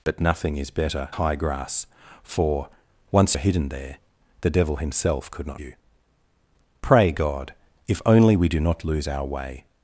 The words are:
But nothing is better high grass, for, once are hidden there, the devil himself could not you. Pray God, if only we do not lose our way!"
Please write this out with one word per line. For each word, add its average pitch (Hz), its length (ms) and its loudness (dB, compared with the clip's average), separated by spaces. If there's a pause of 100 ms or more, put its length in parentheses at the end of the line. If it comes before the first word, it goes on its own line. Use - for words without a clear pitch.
But 78 160 -4
nothing 82 380 0
is 69 120 -8
better 73 440 -4
high 78 240 -2
grass, 71 500 -6 (360)
for, 76 460 -2 (420)
once 98 260 4
are - 60 -2
hidden 85 320 0
there, 67 280 -10 (440)
the - 80 0
devil 78 280 0
himself 73 520 -4
could - 160 -12
not 73 160 -12
you. 71 160 -14 (1080)
Pray 107 300 6
God, 71 420 -4 (340)
if - 180 -2
only 113 300 8
we 85 140 4
do 80 100 0
not 82 260 0
lose 78 220 -2
our 69 180 -6
way!" 67 400 -10 (200)